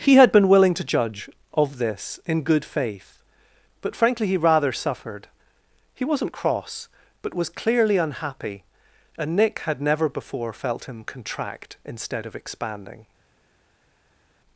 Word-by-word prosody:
He 275 -1 +7
had 260 -2 +11
been 205 -2 +8
willing 190 -1 +8
to - - -4
judge 110 -5 -2 0.2
of 145 -3 +1
this 115 -4 -4
in 160 -1 0
good 155 0 +2
faith; 115 -12 -5 0.6
but - - -4
frankly 230 -1 +2
he 190 -1 +1
rather 160 -5 +4
suffered. - - -6 0.7
He - - -5
wasn't 290 +1 -1
cross, - - -3 0.3
but - - -7
was 175 -1 -2
clearly 225 +1 +2
unhappy, 145 - -4 0.5
and 155 +2 -4
Nick 215 +2 +3
had 155 -4 -2
never 150 +2 +1
before 120 -4 -7
felt 120 +2 -5
him 115 -4 -12
contract 125 0 -9
instead - - -7
of - - -9
expanding. 105 0 -9
155 Hz, 140 wpm, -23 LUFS, 120-195 Hz, 0.7 s, had